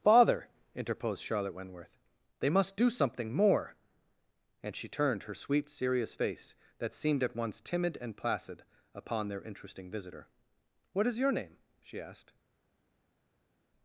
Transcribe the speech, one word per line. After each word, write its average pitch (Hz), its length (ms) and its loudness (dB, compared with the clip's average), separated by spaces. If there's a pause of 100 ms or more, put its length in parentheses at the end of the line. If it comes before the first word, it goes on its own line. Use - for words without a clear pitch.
"Father," 208 480 8 (240)
interposed 113 500 -2
Charlotte 101 300 -2
Wentworth, 92 440 -12 (420)
"they 135 100 2
must 185 260 2
do 247 140 4
something 120 420 0
more." 147 440 4 (880)
And 107 120 -6
she - 120 -10
turned 127 360 -2
her 101 120 -8
sweet, 143 340 -2
serious 127 460 -2
face, - 420 -4 (240)
that 113 160 -6
seemed 147 280 2
at 123 120 0
once 117 260 -4
timid 175 400 -2
and 117 160 -8
placid, 104 460 -4 (320)
upon 107 340 -4
their 101 140 -6
interesting 98 480 -12
visitor. 90 380 -10 (640)
"What 208 140 2
is 226 120 -2
your 269 140 2
name?" 92 260 -6 (220)
she 101 200 -10
asked. - 320 -14 (1500)